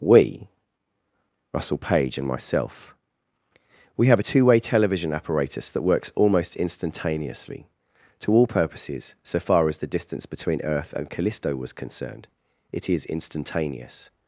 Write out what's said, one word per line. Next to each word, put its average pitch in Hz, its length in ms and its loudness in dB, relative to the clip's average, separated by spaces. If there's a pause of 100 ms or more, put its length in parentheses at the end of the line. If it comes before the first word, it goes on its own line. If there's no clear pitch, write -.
"We?" 85 480 6 (1040)
"Russell - 240 -2
Page 71 400 0
and 67 100 -4
myself. - 680 -6 (1000)
We 123 120 4
have 120 120 8
a 98 40 -2
two 131 240 4
way 120 160 8
television 95 520 0
apparatus 76 580 -4
that - 100 -4
works 87 340 0
almost 98 400 2
instantaneously. 80 1120 -6 (540)
To - 100 -2
all 117 160 6
purposes, - 760 -4
so - 180 -4
far 82 260 4
as 78 120 -2
the 76 80 -6
distance - 380 -6
between 78 380 -4
Earth 73 300 -4
and - 160 -6
Callisto 85 460 -4
was 64 180 -8
concerned, 58 560 -12 (420)
it - 180 -6
is 85 180 0
instantaneous." 76 1000 -6 (180)